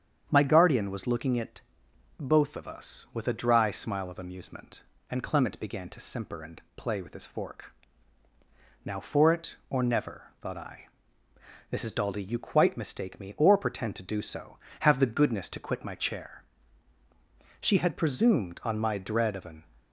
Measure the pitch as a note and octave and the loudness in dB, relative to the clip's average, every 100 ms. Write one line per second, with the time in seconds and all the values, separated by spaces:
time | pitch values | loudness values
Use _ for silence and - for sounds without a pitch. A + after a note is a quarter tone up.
0 | _ _ _ C#3+ C#3+ D#3 F3 B2 G2+ G2 | _ _ _ 4 6 6 6 4 0 -4
1 | - A#2+ C3+ B2 A2+ - _ _ _ _ | -2 0 0 -2 -4 -12 _ _ _ _
2 | _ - C3+ D#3 C#3+ - - - - - | _ -12 2 4 4 -4 -10 -12 -10 -12
3 | - A#2 A#2 A2+ A#2+ A#2 A2 - - G2 | -8 -4 -2 0 4 4 4 -2 -4 -4
4 | F#2 F2+ F2+ F2+ - - - - _ _ | -4 -8 -10 -10 -12 -16 -14 -18 _ _
5 | _ B2+ - D3 A#2+ - G#2+ G2+ F2+ - | _ -6 0 2 2 -2 -6 -6 -8 -10
6 | - B2 A2 E2 D#2+ - _ - B2 G#2 | -6 -6 -6 -8 -10 -16 _ -8 -4 -4
7 | E2+ F#2+ - - F#2+ - - _ _ _ | -6 -10 -8 -6 -8 -10 -18 _ _ _
8 | _ _ _ _ _ _ - _ - G2 | _ _ _ _ _ _ -20 _ -8 -8
9 | - C#3+ D#3 E3 - - _ C3+ B2 A#2 | 0 4 6 4 -4 -12 _ -2 2 0
10 | - - - _ F#2+ F2 - - - _ | -2 -16 -20 _ -8 -8 -10 -16 -20 _
11 | _ _ _ _ - - _ A2 A2+ - | _ _ _ _ -20 -20 _ -4 -4 -2
12 | G2+ G#2 G2 A#2 - D#3 F#3 - G#2+ - | -2 -2 -4 -4 2 4 4 2 -8 -6
13 | F#2+ - G2 - D#3+ G#3 B2 - A2 - | -8 -8 -12 4 6 6 2 -2 -4 -4
14 | F#2+ G#2+ - - - - - - D3+ C3 | -4 -4 -2 -8 -12 -20 -20 2 2 6
15 | B2+ A#2 C#3+ A2 - - - C3 G#2 F#2+ | 4 4 2 2 -4 -8 -4 -4 -4 -6
16 | - F#2+ - - _ _ _ _ _ _ | -6 -6 -10 -18 _ _ _ _ _ _
17 | _ _ _ _ - - - G3 F3 - | _ _ _ _ -20 -6 2 2 2 0
18 | D#3 B2+ A#3+ E3 F2+ F2 A#2+ G#2+ A2 G#2 | -2 2 4 4 0 -4 -4 0 0 -2
19 | F#2 A2 A2+ G2 F2 D#2+ - - _ | -2 0 0 -2 -10 -16 -20 -20 _